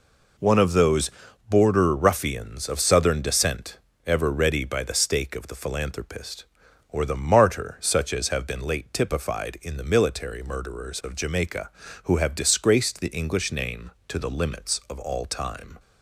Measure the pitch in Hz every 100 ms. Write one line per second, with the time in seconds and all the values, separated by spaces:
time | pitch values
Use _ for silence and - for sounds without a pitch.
0 | _ _ _ _ 101 107 92 87 82 78
1 | - - - _ - 104 107 98 87 69
2 | 92 95 78 62 55 64 - 71 - 90
3 | 85 80 69 - 82 65 - - _ _
4 | - 82 78 71 78 76 65 67 64 -
5 | - 76 67 62 - 62 69 71 73 -
6 | 55 - - - - _ _ _ _ 73
7 | 71 67 71 113 104 - - - - 76
8 | 71 64 - 69 64 65 71 76 - -
9 | 123 73 - 55 53 - 82 71 67 113
10 | 90 - 65 58 65 65 65 60 62 65
11 | 65 65 73 87 101 - - _ - -
12 | - 82 78 71 - - 110 113 - -
13 | 90 82 80 98 - 71 62 57 58 _
14 | - - 67 69 82 60 - - - -
15 | 73 62 62 - 64 52 50 - _ _